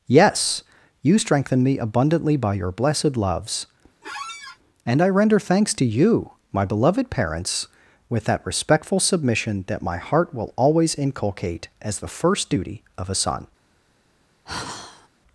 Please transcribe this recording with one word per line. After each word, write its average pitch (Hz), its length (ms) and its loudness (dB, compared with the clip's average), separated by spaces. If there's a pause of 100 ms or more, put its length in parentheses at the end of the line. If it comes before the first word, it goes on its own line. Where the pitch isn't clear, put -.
Yes, - 560 4 (380)
you 175 160 4
strengthen 139 480 2
me 135 160 2
abundantly 147 580 2
by 110 180 0
your 92 180 -4
blessed 143 440 0
loves, 95 500 -4 (1200)
and 127 160 2
I 185 80 4
render 208 300 4
thanks 190 360 2
to 143 100 2
you, 127 460 2 (200)
my 98 140 2
beloved 139 440 2
parents, 82 580 -4 (420)
with 113 160 -2
that 110 200 0
respectful - 540 0
submission 113 680 0
that - 140 -6
my 87 160 -4
heart - 360 0
will 110 220 -8
always 156 400 2
inculcate 104 720 -4 (140)
as 107 180 -8
the - 80 -10
first - 420 -2
duty 101 340 -4 (140)
of 92 120 -8
a 95 60 -4
son. 64 320 -4 (1900)